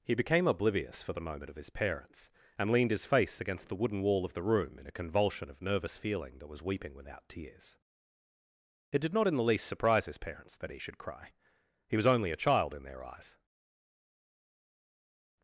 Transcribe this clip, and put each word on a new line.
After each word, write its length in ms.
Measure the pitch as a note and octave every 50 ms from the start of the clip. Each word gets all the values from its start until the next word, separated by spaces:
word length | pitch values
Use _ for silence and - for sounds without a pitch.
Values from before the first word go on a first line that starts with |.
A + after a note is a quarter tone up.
| _
He 120 | - A#2+
became 320 | G#2+ B2 - D#3 F3 F3+
oblivious 540 | E3 G#2 F2 G2+ A2 G2 F#2 C#2 - - -
for 120 | - - F2+
the 80 | E2
moment 280 | E2 D#2+ D2+ C#2+ D2 C#2+
of 60 | C#2+
his 140 | D2+ C#2+ -
parents, 640 | _ - A2+ G2 E2 C#2 - _ - - - - _ _ _ _ _
and 140 | - G2+ G#2
leaned 200 | A#2 A#2+ B2 A2+
his 140 | A2 G2 -
face 340 | - C#3+ C3 A2+ - - -
against 300 | - - F#2+ F2+ - -
the 60 | G#2
wooden 260 | F2+ A#2 A#2 G#2 G2
wall 240 | F#2+ G2+ G2+ F#2+ F2+
of 80 | F2 -
the 100 | E2+ E2+
room 340 | G#2 A2+ G#2 E2 C2+ D2
in 100 | C#2 C#2
a 40 | C#2
convulsion 580 | _ - F2 D#2+ D#2+ G2+ G#2 G2 - - - C#2+
of 120 | C#2 _
nervous 360 | F#2 F#2+ G2+ F#2+ E2 E2 -
feeling 420 | - - G#2+ G#2 F2+ D2 C2 C2 C2
that 100 | C#2+ D2+
was 140 | D2+ C#2+ E2
weeping 300 | F#2 G2 F#2+ - D2+ C#2
without 340 | C2+ C2+ C#2 C#2 - _
tears. 500 | _ - E2+ D#2 - - - - - - _ _ _ _ _ _ _ _ _ _ _ _ _ _ _ _ _ _ _ _ _ _ _
It 100 | - C#3
did 120 | C#3+ D#3+ F3
not 140 | A3 G#3+
in 80 | G3 D#3+
the 80 | B2+ A2+
least 240 | A#2 A2 G2 -
surprise 380 | - - - - A2+ A2+ G#2 -
his 120 | - -
parents 400 | - - E2+ D2+ C#2 - - -
that 140 | - - -
he 80 | C#2 C#2+
should 180 | - - -
cry 320 | _ - - C2+ - - - _ _ _ _ _ _ _ _ _ _ _
he 100 | _ A2+
was 120 | A2 G#2+
only 220 | B2+ B2+ A#2 G#2 F2
a 60 | D#2+
child 400 | - - C#3+ C#3 A2 E2+ D2 D2+
in 80 | C#2+ C2+
their 200 | C2+ C2+ C2 B1+
eyes. 360 | B1 - - - - - _ _ _ _ _ _ _ _ _ _ _ _ _ _ _ _ _ _ _ _ _ _ _ _ _ _ _ _ _ _ _ _ _ _ _ _ _ _ _ _ _